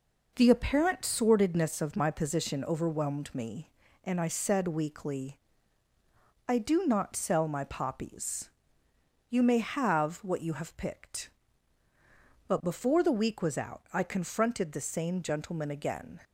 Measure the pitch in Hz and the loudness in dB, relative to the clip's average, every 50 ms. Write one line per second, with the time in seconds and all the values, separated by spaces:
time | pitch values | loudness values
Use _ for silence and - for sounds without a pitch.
0 | _ _ _ _ _ _ _ - 247 240 233 233 - - - 285 320 370 359 - | _ _ _ _ _ _ _ 6 8 8 8 6 4 0 2 4 4 4 0 0
1 | - - - - 233 220 226 202 202 185 165 170 160 151 - - 165 147 - 208 | -4 -4 -2 2 4 6 6 6 6 2 4 0 0 0 0 -4 -4 -4 -2 0
2 | - 160 147 - 165 143 - 160 - - 160 139 131 - 170 151 170 165 156 156 | 0 0 0 -2 -4 0 0 -2 -2 -2 -4 -4 -2 -2 -2 -2 -2 -2 0 -2
3 | 151 143 143 147 139 - - 135 113 113 98 170 151 _ _ _ _ _ _ _ | -2 -2 -4 -6 -8 -8 -8 -8 -8 -6 -8 -10 -12 _ _ _ _ _ _ _
4 | _ 202 180 180 165 160 - - - - - - 180 175 156 160 156 147 - - | _ -4 -2 -2 -2 -2 -4 -4 0 0 2 2 2 0 -2 -2 -4 -4 -6 -8
5 | - 151 139 135 131 135 139 _ _ _ _ _ _ _ _ _ _ _ _ _ | -8 -6 -6 -6 -8 -10 -14 _ _ _ _ _ _ _ _ _ _ _ _ _
6 | _ _ _ _ _ _ _ _ _ - 247 240 214 - 311 349 392 311 226 202 | _ _ _ _ _ _ _ _ _ 0 0 0 2 2 2 2 4 4 2 2
7 | - - - - - - 185 160 160 156 147 143 143 - - - 135 127 - - | 0 -2 -6 -8 -2 2 2 2 2 2 -2 -4 -6 -6 -6 -4 -4 -4 -4 -8
8 | - - - - - - - - - - _ _ _ _ _ _ _ _ _ _ | -12 -14 -12 -10 -8 -8 -8 -8 -10 -14 _ _ _ _ _ _ _ _ _ _
9 | _ _ _ _ _ _ 240 247 247 240 240 240 202 - - - 247 208 170 156 | _ _ _ _ _ _ 2 4 4 6 4 4 2 -2 -2 0 2 2 4 4
10 | 151 151 180 - - 185 180 - 156 165 151 139 165 - - - - 160 - _ | 2 0 -2 -8 -4 -4 -4 -2 -2 -4 -4 -4 -8 -10 -10 -6 -6 -6 -6 _
11 | - _ - - - - _ _ _ _ _ _ _ _ _ _ _ _ _ _ | -18 _ -12 -12 -12 -12 _ _ _ _ _ _ _ _ _ _ _ _ _ _
12 | _ _ - - - - _ _ _ - 196 156 - 175 165 - - 247 294 349 | _ _ -20 -20 -20 -20 _ _ _ -2 -2 0 0 -4 -4 0 0 2 4 4
13 | 349 349 262 202 220 226 214 - 185 160 131 143 110 - - - _ - - 180 | 4 4 2 2 2 0 0 0 -2 -2 -2 -2 -6 -6 -10 -16 _ -6 -2 -2
14 | 180 - - 190 170 - - - 220 240 240 - 190 151 143 151 - - - 170 | -2 -2 -2 -4 -4 -4 0 0 0 0 2 -2 -6 -4 -4 -8 -6 -4 -4 -4
15 | 160 170 185 185 160 - 151 151 151 - 180 160 151 147 147 143 - 143 101 73 | -2 -2 -2 -4 -2 -2 -4 -4 -4 -6 -6 -6 -4 -6 -6 -4 -4 -6 -6 -6
16 | - - - 170 - _ | -10 -14 -18 -20 -20 _